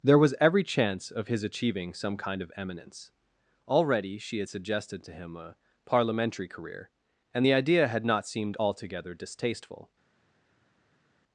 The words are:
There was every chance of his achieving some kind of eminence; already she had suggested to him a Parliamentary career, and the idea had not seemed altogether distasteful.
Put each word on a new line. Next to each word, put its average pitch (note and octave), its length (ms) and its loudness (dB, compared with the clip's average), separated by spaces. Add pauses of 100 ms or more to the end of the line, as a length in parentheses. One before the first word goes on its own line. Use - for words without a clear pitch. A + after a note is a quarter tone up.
There C#3+ 140 8
was D3 220 6
every E3+ 240 6
chance G2+ 480 0
of A2 160 -4
his A2+ 160 0
achieving G2 500 -2
some G2+ 240 -4
kind F#2+ 240 -6
of F2 160 -8
eminence; F#2 540 -12 (560)
already A#2+ 500 2
she A2 220 -6
had G2 100 -4
suggested G#2 560 -6
to E2+ 100 -18
him E2+ 220 -12
a E2 220 -16 (280)
Parliamentary A2+ 640 0
career, D#2 420 -14 (440)
and B2 120 0
the C3+ 120 6
idea D3 320 4
had A2+ 180 -2
not A2 220 2
seemed G#2 320 -4
altogether F#2+ 560 -4
distasteful. - 760 -8 (1400)